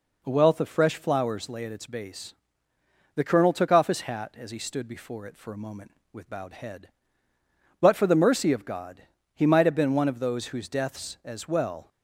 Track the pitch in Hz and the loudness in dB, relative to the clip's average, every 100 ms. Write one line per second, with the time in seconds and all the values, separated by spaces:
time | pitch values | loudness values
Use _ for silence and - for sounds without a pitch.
0 | _ _ - 135 160 156 143 - 156 - | _ _ -4 4 4 4 -2 2 2 0
1 | - 139 120 107 - 117 113 107 - 120 | -2 0 0 -4 -10 -10 -10 -12 -12 -12
2 | 98 95 - _ _ _ _ _ _ _ | -12 -16 -18 _ _ _ _ _ _ _
3 | _ - 143 170 175 165 180 175 156 180 | _ -6 2 4 4 2 4 4 4 -4
4 | - 113 110 - 117 113 - 139 117 117 | -6 -8 -10 -12 -12 -10 -8 -8 -8 -14
5 | - 113 101 _ - 104 107 104 98 _ | -12 -12 -12 _ -14 -10 -10 -12 -16 _
6 | _ 117 90 101 92 - 120 92 92 _ | _ -18 -14 -12 -12 -14 -14 -14 -20 _
7 | _ _ _ _ _ _ _ _ 180 214 | _ _ _ _ _ _ _ _ 4 6
8 | 196 160 190 269 170 120 - 92 90 92 | 2 4 4 4 0 -2 -6 -10 -12 -18
9 | _ _ _ _ 151 160 165 151 143 139 | _ _ _ _ 4 6 4 2 0 2
10 | 143 120 127 123 120 127 107 135 135 - | 0 -2 -6 -6 -6 -10 -6 -6 -6 -8
11 | - - - 110 - 165 117 85 - _ | -16 -14 -14 -14 -4 -4 -4 -8 -16 _